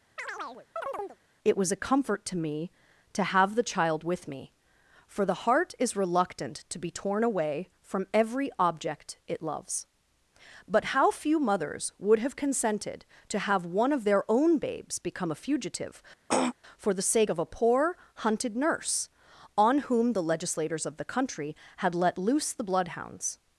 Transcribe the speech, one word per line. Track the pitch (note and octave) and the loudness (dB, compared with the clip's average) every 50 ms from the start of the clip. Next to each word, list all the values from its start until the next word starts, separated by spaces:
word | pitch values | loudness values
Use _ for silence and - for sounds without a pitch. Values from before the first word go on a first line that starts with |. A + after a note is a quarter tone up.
| _ _ _ - B4 - G4+ G#4 E4 A#3 B3+ A3 - _ _ E5 A4+ C5+ B4+ G4+ G4+ F4+ A#3 _ _ _ _ _ _ | _ _ _ -14 -12 -10 -10 -10 -10 -10 -12 -16 -18 _ _ -8 -6 -6 -6 -6 -8 -8 -10 _ _ _ _ _ _
It | G#3+ - | 2 2
was | F#3+ G3 E3+ | 4 2 0
a | F#3+ | -2
comfort | - - - C4 C#4 C4 - G3+ - _ | -4 0 2 2 2 2 0 -2 -4 _
to | - F#3 | -6 -4
me | F3+ D#3+ D3+ D3 D3+ E3 - _ _ _ _ _ _ _ _ _ | -4 -2 -2 -4 -4 -6 -8 _ _ _ _ _ _ _ _ _
to | - | -2
have | F#3 D#3+ F#3 F#3+ F#3+ G3 G#3+ | -2 2 4 4 4 4 4
the | A#3 | -2
child | A#3 - - G3 E3 E3 D#3 D#3 E3 | -2 -2 0 0 2 2 0 0 -2
with | E3 F3+ - - - | -4 -4 -4 -6 -12
me; | C#3+ C3+ - - _ _ _ _ _ _ _ _ _ - _ | -12 -12 -14 -16 _ _ _ _ _ _ _ _ _ -20 _
for | _ - - G3 | _ -2 0 0
the | F3+ F3+ - - A#3 | 0 0 0 2 4
heart | B3 D4+ F4+ - - - | 4 4 2 0 -2 -2
is | B3+ A3+ - | -2 -2 0
reluctant | G3+ G3 F3+ F3 F3+ F3+ - - - D#3 A#2 D#3 - - _ | -2 -2 2 4 2 2 2 -2 -10 -8 -8 -10 -12 -14 _
to | - F3 | -10 -8
be | - E3+ | -8 -8
torn | _ - - G3 G3+ G#3+ | _ -6 -4 -2 0 2
away | A#3 A#3+ G#3+ F#3 D#3 D3+ C#3+ D3+ F#3 _ _ _ | 0 2 2 0 0 0 -2 -4 -6 _ _ _
from | _ - - G3 F#3+ _ | _ -6 -4 -4 -4 _
every | - G#3+ A3+ A3 A#3 C4+ C#4 C4 - - | 2 0 2 2 -2 -4 -4 -4 0 2
object | F3+ F3 E3 D3+ - D#3+ D3 - - - - _ _ | 2 2 2 0 -6 -6 -6 -6 -10 -18 -18 _ _
it | - - - | -8 -6 -6
loves. | D#3+ D#3 C#3+ - - - - - - _ _ _ _ _ _ _ _ _ _ _ - - - - - - | -4 -6 -6 -6 -8 -8 -8 -8 -8 _ _ _ _ _ _ _ _ _ _ _ -20 -20 -20 -20 -8 0
But | F3 G#3 - - | 0 0 2 2
how | - E3+ - G4+ | 2 4 4 4
few | - - - D4+ D#4 E4 | 2 2 0 2 2 2
mothers | C#4+ G#3+ G3+ F#3+ D3+ C#3+ - - - - _ - | 4 2 2 0 0 -4 -6 -8 -8 -10 _ -4
would | F3+ G3+ A3 A3 | 4 4 4 4
have | A3 C#4+ - | 4 -4 -4
consented | - D4 C#4+ C4 - - A3 G#3 G#3 - A#2+ - - - _ - - _ _ | -2 -2 -2 0 0 0 0 -2 -2 -6 -8 -10 -12 -16 _ -20 -20 _ _
to | - G3+ | -4 -4
have | F3 G3+ G3+ F#3+ F3 | 0 0 0 0 0
one | E3+ E3+ G3 A#3 C4+ D4+ | 0 0 2 2 4 2
of | C4+ G3+ | 2 2
their | G#3 G3+ G3 - | 4 2 2 4
own | - A3 B3+ D4+ E4+ E4+ | 4 4 4 6 6 4
babes | C4 - - F2 - - _ - | 4 2 -4 -6 -8 -8 _ -10
become | - - F3+ - - F#3 E3 | -6 -6 -8 -6 -4 -4 -4
a | D3 | -4
fugitive, | - - - C#4+ C4 G#3+ E3+ - - - - - - _ - - _ _ _ - C4 B3+ B3 - _ - - - | -4 -4 -4 -4 -2 -2 -6 -8 -8 -8 -10 -10 -18 _ -20 -20 _ _ _ 0 2 2 0 -4 _ -20 -20 -20
for | _ - G#3+ | _ -2 0
the | F#3+ F#3 | 0 0
sake | F#3+ - - A3+ G#3+ G3+ | 0 2 2 2 2 2
of | F3 E3 | 0 -2
a | D#3 | -4
poor, | - - - A#3+ A#3 A#3+ C4 D4 E4+ F4 - - _ _ | -6 -4 0 2 2 4 4 2 0 -2 -6 -18 _ _
hunted | - - A3 A3 G#3 - B3 G3+ | -2 0 0 0 0 -2 -4 -2
nurse, | A#3+ C#4 E4 C#4+ - - - - - - - _ _ _ - - - - - _ - | 0 0 0 0 -2 -4 -4 -4 -4 -6 -8 _ _ _ -20 -20 -20 -20 -4 _ 4
on | G#3 A3+ C4+ D4 | 4 4 4 2
whom | - - B3+ A3+ A#3 B3 A3+ | 2 2 2 2 2 2 0
the | F#3+ | 0
legislators | E3 D#3+ E3 D#3+ F3+ E3+ - E3+ D#3 D#3 E3 D#3 - | 0 0 0 -2 -2 -4 -2 -2 -2 -2 -2 -4 -4
of | D#3 D3 | -6 -8
the | - D#3 | -8 -10
country | - - B3 C#4 B3 - - C#3+ D3+ D#3 - - - - | -4 -2 -2 -2 -2 -4 -8 -8 -8 -8 -12 -18 -20 -8
had | - - F#3 F3 | -2 -2 0 2
let | F3 F3+ F3 - | 4 2 2 2
loose | - F#3 G#3+ C#4 D4+ - - - | 2 0 2 2 2 0 -2 -6
the | - A#3+ | -6 -4
bloodhounds! | F#3 F#3 F#3 F3+ F3 - - - A1+ - - - - - _ _ _ _ | 0 0 0 0 -2 -8 -12 -12 -12 -12 -8 -8 -8 -8 _ _ _ _